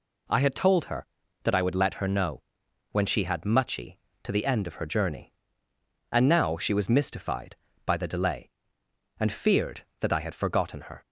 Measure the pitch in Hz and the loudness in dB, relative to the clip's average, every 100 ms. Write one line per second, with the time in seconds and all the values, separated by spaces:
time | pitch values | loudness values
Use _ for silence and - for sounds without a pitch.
0 | _ _ _ 117 139 - 185 185 - 67 | _ _ _ 0 0 2 4 4 0 -8
1 | - _ _ _ - 95 92 90 95 - | -8 _ _ _ 0 2 2 2 0 0
2 | 98 98 87 69 _ _ _ _ _ 104 | -2 0 0 -4 _ _ _ _ _ 0
3 | 101 - 87 85 104 117 131 - - - | 2 0 0 -2 2 2 0 -8 -10 -16
4 | _ _ - 104 139 120 87 - 80 110 | _ _ -2 0 0 -2 -2 -6 -4 0
5 | 95 67 - _ _ _ _ _ _ _ | 0 -2 -12 _ _ _ _ _ _ _
6 | _ 120 131 165 87 85 - 104 101 123 | _ 2 4 4 2 -2 0 0 2 2
7 | 143 92 - 62 57 - _ _ - 87 | 2 -6 -6 -6 -8 -20 _ _ -2 -2
8 | 85 90 92 64 - _ _ _ _ _ | -2 0 0 -2 -10 _ _ _ _ _
9 | _ _ 110 - 214 165 80 - _ _ | _ _ -2 0 2 2 0 -8 _ _
10 | 104 80 80 - 95 101 82 73 - 67 | -2 -2 -2 -4 0 0 -2 -6 -12 -16
11 | _ | _